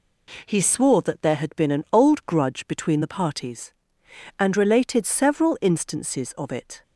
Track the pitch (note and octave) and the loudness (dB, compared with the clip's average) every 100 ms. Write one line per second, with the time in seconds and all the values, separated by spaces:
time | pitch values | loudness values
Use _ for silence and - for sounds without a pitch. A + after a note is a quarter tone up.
0 | _ _ - - - G#3 E3 - C4+ G#3 | _ _ -20 -20 -4 -2 0 2 4 4
1 | E3 - D#3+ D3+ D#3 - D3+ C#3+ - A3 | 2 -2 0 0 -4 -2 0 0 2 4
2 | C#4+ D4+ - E3 C3 - - D#3 - D3+ | 6 4 0 0 0 -4 -8 -6 0 0
3 | D#3 - E3+ - B2+ A#2 - _ _ _ | -2 -2 -4 -4 -12 -12 -18 _ _ _
4 | _ - - - G3 F#3+ G#3 A#3 B3+ A#3+ | _ -20 -20 -2 0 2 4 2 2 -2
5 | - - C#4 D4 C4+ C#4 F#3+ E3 - - | -2 0 0 2 0 2 0 0 -2 -8
6 | - - B2 - C#3 B2 _ - _ | -6 -8 -8 -8 -8 -8 _ -20 _